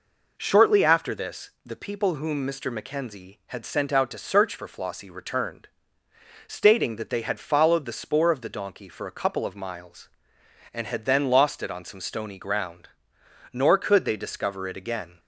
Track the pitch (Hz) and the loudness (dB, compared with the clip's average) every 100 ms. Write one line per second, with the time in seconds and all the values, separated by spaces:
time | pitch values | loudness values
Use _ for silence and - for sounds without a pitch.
0 | _ _ _ _ - 202 220 208 156 165 | _ _ _ _ 4 6 8 6 6 4
1 | - 101 92 - - _ - 117 - 202 | 2 -4 -6 -8 -16 _ -12 -10 -8 -2
2 | 202 147 156 147 135 135 131 113 - 139 | 0 0 -2 -2 -4 -4 -6 -6 -6 -8
3 | 127 98 92 95 _ 123 - 151 143 139 | -8 -10 -16 -20 _ -10 -4 -2 2 2
4 | 131 107 - 196 208 - 98 - 92 - | 0 -4 2 2 2 -2 -12 -6 -6 -6
5 | 98 90 - 131 104 82 - _ _ _ | -12 -12 -6 -4 -4 -8 -20 _ _ _
6 | _ _ - - - - 208 226 131 110 | _ _ -20 -20 -16 4 4 6 0 -4
7 | 110 120 113 113 - 147 160 170 127 - | -4 -4 -2 -6 0 4 4 4 0 -10
8 | - 151 170 139 113 110 98 - 92 - | -2 2 2 0 -4 -8 -10 -12 -18 -10
9 | 98 - - 143 107 95 95 87 90 - | -10 -2 -2 -2 -6 -6 -8 -8 -14 -20
10 | - _ _ _ _ _ - 117 113 113 | -20 _ _ _ _ _ -12 -8 -4 -4
11 | 110 139 139 127 147 - 98 90 90 95 | 0 2 4 4 4 0 -8 -8 -10 -12
12 | - 113 107 95 98 104 90 87 - _ | -8 -6 -6 -8 -4 -2 -4 -10 -20 _
13 | _ _ _ - - 123 143 190 - 202 | _ _ _ -20 -12 0 4 4 4 2
14 | 123 107 104 - 104 95 95 92 98 117 | 4 -4 -6 -4 -4 -4 -6 -6 -6 -6
15 | 87 87 | -8 -16